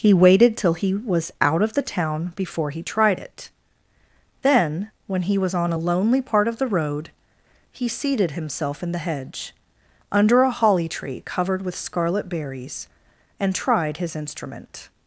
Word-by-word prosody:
He 210 -2 +7
waited 190 +6 +7
till 180 -7 +2
he 190 +3 -1
was 185 -5 -2
out 160 +5 +4
of 220 +1 0
the 285 - +1
town 165 -1 -3
before 170 -6 -3
he 160 +3 -7
tried 215 +1 +2
it. - - -14 0.9
Then, 210 - +2 0.2
when 185 -2 -2
he 200 +2 +1
was 190 -1 -1
on 170 -1 0
a 165 -1 -2
lonely 195 +10 +2
part 210 -4 +2
of 230 -1 -2
the 265 - 0
road, 155 -6 -2 0.6
he 245 -2 -4
seated 235 - 0
himself 150 0 -5
in 170 - -3
the 175 - -3
hedge, 155 -6 -6 0.6
under 215 +5 +6
a 260 0 +3
holly 200 -8 +3
tree 135 -5 -7
covered 185 +1 -2
with 180 -1 -4
scarlet 175 +2 -2
berries, 135 -5 -7 0.5
and 190 -1 0
tried 150 -3 0
his 175 -2 -4
instrument. 150 -1 -9
180 Hz, 165 wpm, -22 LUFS, 160-210 Hz, 0.9 s, He